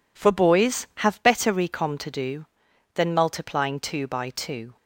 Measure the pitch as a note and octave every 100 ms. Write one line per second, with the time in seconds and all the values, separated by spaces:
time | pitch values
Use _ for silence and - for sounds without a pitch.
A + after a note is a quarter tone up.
0 | _ _ G3+ F#3+ F3 F3 A#3+ - - -
1 | G#3+ - A#3+ A#3 A3+ F#3 F3 - D#3 C#3+
2 | D#3 C#3 C3 D3 D#3 _ _ _ _ -
3 | E3+ E3 D#3+ - - D3 C#3 C#3+ - D3+
4 | C3+ B2+ B2 - - C3 A#2 -